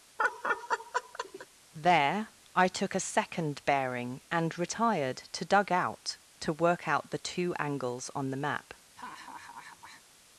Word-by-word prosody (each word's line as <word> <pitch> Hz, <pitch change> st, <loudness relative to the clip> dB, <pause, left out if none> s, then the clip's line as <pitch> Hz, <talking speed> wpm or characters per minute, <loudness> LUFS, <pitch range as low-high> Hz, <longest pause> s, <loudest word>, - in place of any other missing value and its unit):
There 175 Hz, +5 st, +4 dB, 0.3 s
I 185 Hz, +1 st, +7 dB
took 190 Hz, 0 st, -2 dB
a -, -, +2 dB
second 175 Hz, -9 st, -1 dB
bearing, 130 Hz, -3 st, 0 dB
and 165 Hz, -1 st, 0 dB
retired 175 Hz, -, +1 dB, 0.2 s
to 190 Hz, -, -4 dB
dug 195 Hz, 0 st, +5 dB
out 180 Hz, -1 st, 0 dB, 0.2 s
to 170 Hz, -, -1 dB
work 170 Hz, +2 st, +2 dB
out 145 Hz, -2 st, +1 dB
the 150 Hz, -, -4 dB
two 175 Hz, +3 st, -2 dB
angles 130 Hz, -4 st, -3 dB
on 135 Hz, -1 st, -3 dB
the 130 Hz, -, -4 dB
map. 145 Hz, 0 st, -3 dB
165 Hz, 115 wpm, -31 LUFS, 140-180 Hz, 0.3 s, I